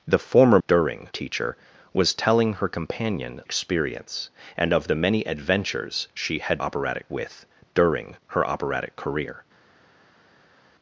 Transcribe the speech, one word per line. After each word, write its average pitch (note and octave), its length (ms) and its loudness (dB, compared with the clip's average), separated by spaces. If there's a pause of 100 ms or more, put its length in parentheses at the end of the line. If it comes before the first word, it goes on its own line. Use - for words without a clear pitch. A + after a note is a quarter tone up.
The F#2 120 4
former A#2+ 480 6
during C#2+ 480 2
teacher A#1 420 -6 (380)
was - 200 2
telling A2+ 400 2
her F#2+ 140 -4
companion D#2 760 -6
experience - 880 -4 (260)
and E2+ 160 0
of D#2+ 160 0
the D#2+ 80 2
many F#2+ 300 2
adventures D#2 880 -2
she - 240 -4
had D2+ 240 -2
operatic C#2 520 -6
with - 360 -8 (280)
during C#2+ 440 2 (100)
her - 180 0
operatic C#2 520 -4
career. C#2+ 460 -6 (1400)